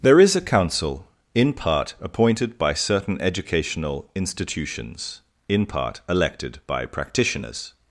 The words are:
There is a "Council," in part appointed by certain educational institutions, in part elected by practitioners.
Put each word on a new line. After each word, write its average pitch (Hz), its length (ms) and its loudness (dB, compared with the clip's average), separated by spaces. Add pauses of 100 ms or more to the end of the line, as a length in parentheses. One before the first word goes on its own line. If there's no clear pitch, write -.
There 135 160 10
is 190 160 8
a 185 60 0
"Council," 80 640 0 (300)
in 131 180 4
part - 480 -2
appointed 113 560 0
by 76 160 0
certain 98 480 -2
educational 80 960 -4
institutions, - 1040 -8 (260)
in 101 200 2
part 64 420 -6
elected 80 560 -2
by 64 220 -4
practitioners. - 880 -4 (160)